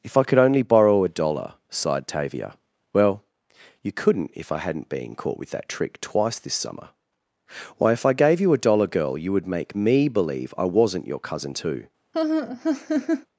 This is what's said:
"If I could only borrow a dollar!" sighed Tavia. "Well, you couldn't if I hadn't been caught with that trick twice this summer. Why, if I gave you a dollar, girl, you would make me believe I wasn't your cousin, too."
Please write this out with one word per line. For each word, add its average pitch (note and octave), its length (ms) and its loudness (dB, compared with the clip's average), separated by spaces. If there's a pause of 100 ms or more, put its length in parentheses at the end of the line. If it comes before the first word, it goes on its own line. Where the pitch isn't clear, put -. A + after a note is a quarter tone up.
"If B2+ 140 0
I C3+ 60 6
could C3 160 4
only C3 240 4
borrow G#2+ 400 6
a F2 60 0
dollar!" D#2 440 -4 (160)
sighed C#2 380 -4
Tavia. C#2 480 -6 (380)
"Well, G2+ 300 4 (580)
you G2+ 100 -6
couldn't G#2+ 420 0
if - 180 -10
I D#2 60 -2
hadn't D#2 320 -6
been B1 260 -8
caught - 220 -6
with - 140 -12
that - 180 -10
trick - 320 -6
twice G#2+ 380 -2
this - 160 -8
summer. - 340 -10 (880)
Why, A2+ 160 4
if A#2 120 -4
I C3+ 80 4
gave D3 280 4
you F#3 120 4
a C3+ 40 2
dollar, G#2+ 300 2
girl, D2 300 -2
you E2 140 -4
would F#2+ 160 -2
make F2 280 -6
me B2 320 2
believe D#2 500 -2
I - 80 -2
wasn't F#2 420 2
your C2+ 120 -6
cousin, C#2+ 340 -8
too." C2+ 340 -6 (1500)